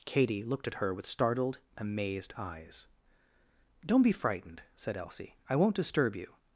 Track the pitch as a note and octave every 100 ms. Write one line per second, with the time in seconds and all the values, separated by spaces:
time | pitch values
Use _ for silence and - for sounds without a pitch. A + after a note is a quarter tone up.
0 | - C#3 A#2+ G#2 A2+ C3+ - - G2 F#2+
1 | - - A#2+ B2 B2+ C3 _ - G#2+ G#2
2 | G2 F#2+ - - F#2 D#2+ E2 - - _
3 | _ _ _ _ _ _ _ _ D#3 B3+
4 | B3 - A#2 F#2 - E2 - - - F#2+
5 | F2 - G2 _ - C#3 G#3 G3 - -
6 | B2 G2+ F#2 - _